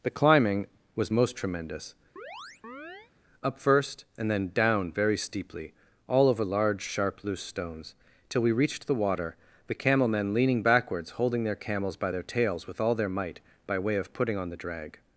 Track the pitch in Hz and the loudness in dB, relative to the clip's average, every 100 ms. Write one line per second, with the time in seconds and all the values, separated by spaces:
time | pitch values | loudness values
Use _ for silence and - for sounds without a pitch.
0 | 123 - 147 156 110 101 98 _ _ - | -6 2 6 6 6 0 -4 _ _ -4
1 | 107 110 123 - 95 87 80 78 - _ | 0 2 2 0 -4 -4 -6 -10 -12 _
2 | _ - 539 855 - - 226 262 320 381 | _ -18 -16 -16 -18 -18 -16 -14 -14 -18
3 | 466 _ _ _ 143 131 143 139 135 - | -20 _ _ _ -6 -2 2 4 2 -12
4 | - - 107 104 92 117 113 107 90 78 | -20 -6 -2 0 0 2 2 2 -2 0
5 | 107 104 - 104 - 87 78 _ _ _ | 0 0 -4 -8 -8 -12 -14 _ _ _
6 | - 127 135 110 98 101 107 98 - - | -2 4 4 4 0 2 0 0 -6 -2
7 | 98 - 104 92 - - 85 80 78 _ | -2 -2 -8 -6 -8 -8 -8 -10 -14 _
8 | _ _ _ 127 117 113 143 - - 127 | _ _ _ 2 2 4 2 -2 -4 0
9 | 101 90 85 - _ _ - - 131 135 | 0 0 -4 -8 _ _ -10 -2 2 4
10 | 120 107 101 107 131 123 113 120 - 87 | 4 2 2 2 2 4 4 4 2 -8
11 | 80 - 123 120 110 101 - 101 98 82 | -6 -2 0 0 -2 -4 -4 -2 -2 -2
12 | 95 90 85 120 113 85 - 90 113 113 | -2 -2 -4 0 0 0 -8 -2 0 0
13 | 101 95 90 - _ _ - 95 101 101 | 0 -2 -4 -8 _ _ -4 -2 0 -2
14 | 92 - 117 101 90 82 87 82 78 - | -2 -2 -2 -2 -4 -6 -8 -8 -10 -16
15 | _ | _